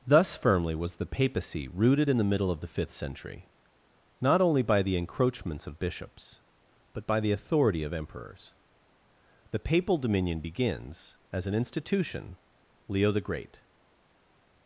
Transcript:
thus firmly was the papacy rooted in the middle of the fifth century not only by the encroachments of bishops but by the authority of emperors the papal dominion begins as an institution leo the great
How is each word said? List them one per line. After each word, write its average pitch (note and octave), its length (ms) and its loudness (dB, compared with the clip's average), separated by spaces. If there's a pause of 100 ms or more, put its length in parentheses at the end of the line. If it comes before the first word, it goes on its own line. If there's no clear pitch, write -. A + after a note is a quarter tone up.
thus D3+ 300 4
firmly F2 380 2
was E2+ 220 -4
the F#2 100 -4
papacy E2 600 -2
rooted B2+ 420 4
in C3+ 100 4
the A2 60 4
middle G2 280 2
of D#2+ 100 -2
the E2+ 60 -8
fifth - 240 -4
century - 580 -10 (720)
not D3 200 2
only D#3+ 220 4
by G#2+ 200 4
the F#2 140 2
encroachments F2 720 -2
of D2+ 140 -12
bishops - 640 -8 (520)
but A2 120 -10
by A2 140 0
the G#2+ 120 2
authority G2+ 520 2
of D2+ 100 -4
emperors A#1+ 600 -10 (960)
the G#2+ 100 -4
papal F3+ 380 0
dominion F#2 440 0
begins E2 760 -6 (140)
as F#2 160 -4
an G2 80 -2
institution B2 800 -4 (500)
leo G2+ 240 2
the G2+ 100 0
great D#2+ 400 -8 (1040)